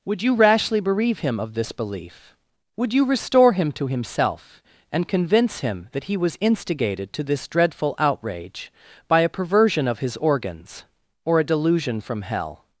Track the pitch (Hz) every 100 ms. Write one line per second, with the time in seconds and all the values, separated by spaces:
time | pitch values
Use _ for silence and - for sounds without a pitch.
0 | - 202 233 233 214 220 - 214 185 196
1 | 233 220 147 113 110 110 113 - 107 98
2 | 85 - - _ _ _ _ - 233 254
3 | 262 269 - 254 247 190 156 - 139 127
4 | 117 - 117 82 - - _ _ _ 160
5 | 175 185 170 214 240 - 127 92 87 139
6 | - 196 175 - 220 226 - 151 110 95
7 | 98 - 139 143 - 170 170 - 147 -
8 | 147 131 110 87 90 - - _ - -
9 | _ 165 165 - 175 202 220 - 131 113
10 | 131 - 156 135 98 82 87 - - _
11 | _ _ - 165 151 156 160 170 139 110
12 | - 110 95 104 80 76 _ _